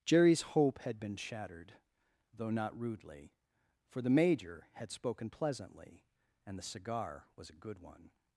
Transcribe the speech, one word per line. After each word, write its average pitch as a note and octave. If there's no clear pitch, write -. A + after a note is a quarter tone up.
Jerry's E3+
hope C#3+
had A2
been G#2
shattered, F#2
though A2+
not A2
rudely; G2+
for B2+
the B2
major B2+
had -
spoken A2+
pleasantly G#2
and F#2+
the F#2
cigar G2+
was F2
a D2
good F#2+
one. E2